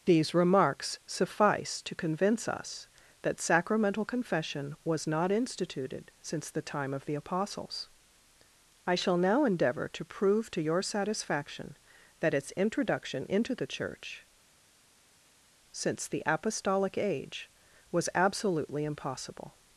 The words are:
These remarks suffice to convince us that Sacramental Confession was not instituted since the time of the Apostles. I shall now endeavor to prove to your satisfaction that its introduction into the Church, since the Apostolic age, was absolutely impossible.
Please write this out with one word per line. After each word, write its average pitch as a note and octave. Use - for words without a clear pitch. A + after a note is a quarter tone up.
These D#3+
remarks F3
suffice -
to -
convince F#3
us -
that -
Sacramental G3+
Confession D#3+
was D#3+
not E3
instituted F3
since -
the D#3
time C#3
of C#3
the D3+
Apostles. -
I F3+
shall F3+
now G3
endeavor D#3+
to -
prove G#3
to E3+
your D#3+
satisfaction G3
that D3+
its -
introduction F3+
into A3+
the C#3+
Church, -
since -
the -
Apostolic F#3+
age, -
was E3+
absolutely F3
impossible. -